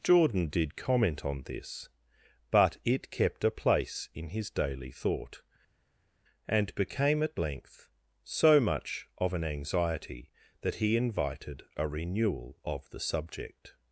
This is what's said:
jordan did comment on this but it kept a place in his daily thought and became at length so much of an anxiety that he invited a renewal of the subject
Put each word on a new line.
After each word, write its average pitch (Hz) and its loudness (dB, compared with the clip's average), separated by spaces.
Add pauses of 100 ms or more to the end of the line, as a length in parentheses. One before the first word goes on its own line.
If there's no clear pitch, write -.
jordan 139 4
did 78 0
comment 113 0
on 69 -2
this - -10 (600)
but 98 6
it 127 -2
kept - 0
a 110 4
place - 0
in 80 -6
his 104 -4
daily 67 -4
thought 73 -4 (1040)
and 107 0
became 143 0
at 156 -4
length 76 -6 (360)
so 156 6
much - 0 (100)
of 92 0
an 82 0
anxiety 78 -2 (320)
that 92 -2
he 107 2
invited 76 -2 (120)
a 78 0
renewal 80 -2
of 71 -4
the - -10
subject - -6 (160)